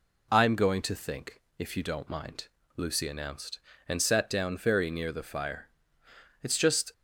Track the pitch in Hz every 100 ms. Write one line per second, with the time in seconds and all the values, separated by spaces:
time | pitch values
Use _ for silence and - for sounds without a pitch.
0 | _ _ _ 110 113 110 98 95 - 101
1 | - 71 - - _ - 87 95 85 76
2 | - 80 71 - - _ _ - 87 -
3 | 76 73 73 73 - - - - - 87
4 | - 110 - 101 92 90 117 104 82 82
5 | 82 78 - 71 71 - - _ _ _
6 | _ - - _ 135 - 160 151 - _